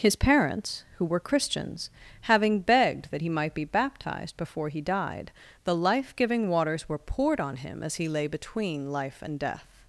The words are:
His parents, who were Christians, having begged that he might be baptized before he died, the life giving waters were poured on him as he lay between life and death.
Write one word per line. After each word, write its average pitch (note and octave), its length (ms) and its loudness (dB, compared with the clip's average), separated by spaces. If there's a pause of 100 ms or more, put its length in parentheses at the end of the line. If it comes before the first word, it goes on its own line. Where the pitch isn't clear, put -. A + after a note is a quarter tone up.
His G#3 140 6
parents, A#3 680 2 (140)
who F3+ 80 0
were E3+ 140 0
Christians, - 720 -2 (300)
having G#3+ 400 4
begged G3+ 480 4
that D3 100 -4
he E3 80 -2
might D#3 260 -2
be D#3 120 -4
baptized - 720 -4
before D#3 320 -6
he D#3 100 -8
died, F3 500 -4 (360)
the F3 100 2
life G3+ 400 0
giving A#3 320 0
waters D#3+ 400 0
were D3+ 100 -4
poured D4 400 0
on C#3 200 -4
him C#3 240 -10
as D#3 140 -6
he E3 120 -2
lay D3+ 180 0
between D3+ 640 -4
life C#3 300 -4
and D3 180 -6
death. - 360 -6 (160)